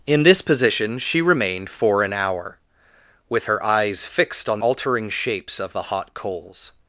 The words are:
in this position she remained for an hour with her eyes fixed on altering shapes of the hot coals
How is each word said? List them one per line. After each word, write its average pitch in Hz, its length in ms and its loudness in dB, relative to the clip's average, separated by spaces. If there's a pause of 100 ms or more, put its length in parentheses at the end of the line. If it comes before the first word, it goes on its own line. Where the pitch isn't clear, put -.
in 147 160 4
this 180 180 8
position 120 580 0
she 165 220 -2
remained 98 480 0
for 104 340 2
an 98 100 -2
hour 95 440 -4 (720)
with 117 160 -2
her 107 180 0
eyes 107 420 2
fixed - 440 -2
on 107 100 0
altering 117 520 -2
shapes - 500 -6
of 95 140 -8
the 92 100 -4
hot - 300 -6
coals 90 580 -10 (180)